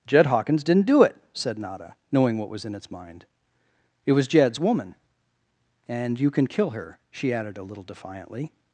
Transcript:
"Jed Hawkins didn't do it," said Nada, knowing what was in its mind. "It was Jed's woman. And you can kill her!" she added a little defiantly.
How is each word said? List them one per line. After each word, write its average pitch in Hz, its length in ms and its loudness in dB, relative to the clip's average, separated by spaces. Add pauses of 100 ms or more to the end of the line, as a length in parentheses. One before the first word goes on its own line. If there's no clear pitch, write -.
"Jed 143 180 6
Hawkins 127 380 0
didn't 185 220 4
do 269 180 6
it," - 140 2 (160)
said 110 240 -6
Nada, 92 380 -12 (160)
knowing 127 260 2
what 104 120 -8
was 104 160 -12
in 104 100 -10
its - 160 -16
mind. 90 340 -16 (800)
"It 143 80 2
was 135 140 2
Jed's 135 320 4
woman. 147 380 -2 (920)
And 120 320 -4
you 143 100 4
can 139 180 2
kill 202 240 -2
her!" 87 260 -12 (120)
she 127 240 -4
added 107 240 -6
a 98 60 -12
little 98 200 -14
defiantly. 95 680 -12 (220)